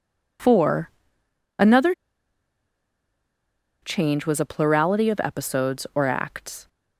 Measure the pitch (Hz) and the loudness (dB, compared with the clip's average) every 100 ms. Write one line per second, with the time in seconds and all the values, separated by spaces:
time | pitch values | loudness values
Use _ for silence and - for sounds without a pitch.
0 | _ _ _ _ 247 220 147 151 165 _ | _ _ _ _ 2 4 2 -2 -6 _
1 | _ _ _ _ _ - 208 247 320 370 | _ _ _ _ _ 2 6 6 4 0
2 | _ _ _ _ _ _ _ _ _ _ | _ _ _ _ _ _ _ _ _ _
3 | _ _ _ _ _ _ _ _ - - | _ _ _ _ _ _ _ _ -10 -4
4 | 156 147 160 151 147 - 151 151 165 208 | -2 -2 -4 -4 -6 -2 0 2 2 0
5 | 220 208 - - - 135 131 135 - 147 | -2 -2 -6 -8 -6 -4 -4 -6 -6 -4
6 | 139 - - - - - - _ _ | -2 -2 -6 -12 -18 -20 -20 _ _